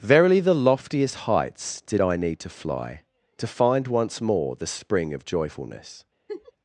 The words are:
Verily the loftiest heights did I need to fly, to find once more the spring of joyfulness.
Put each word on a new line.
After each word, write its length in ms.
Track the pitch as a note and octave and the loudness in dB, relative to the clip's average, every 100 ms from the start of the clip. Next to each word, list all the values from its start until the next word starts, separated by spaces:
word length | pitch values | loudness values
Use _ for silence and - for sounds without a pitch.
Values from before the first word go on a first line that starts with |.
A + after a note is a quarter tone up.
Verily 380 | G#2 D3+ F3+ F#3+ | 6 6 8 4
the 160 | F3+ | 4
loftiest 580 | D#3+ B2+ C3 - D3 C3+ - - | 4 4 2 0 -2 -2 -2 0
heights 540 | G2 C2 - - - | 0 0 -8 -14 -14
did 200 | - G#2 | -4 0
I 160 | F#2 | 2
need 240 | F2 F2 D#2+ | 0 -2 -6
to 100 | F2 | -12
fly, 520 | - D#2+ C2 A#1+ C2+ _ _ _ - | -10 -6 -6 -8 -14 _ _ _ -10
to 120 | A2 | -10
find 400 | - B2 C3+ B2+ | 0 2 2 0
once 320 | A#2 A2 - | -2 -2 -4
more 340 | A2+ G2 C#2 | -2 0 -2
the 100 | B1 | -6
spring 480 | E2 - - G2 D#2+ | -10 -10 -2 -2 -2
of 120 | C#2 | -6
joyfulness. 800 | - E2+ D#2 - B1 G#1 - - _ _ _ G#4 A4 _ | -4 -4 -4 -8 -14 -14 -18 -20 _ _ _ -16 -16 _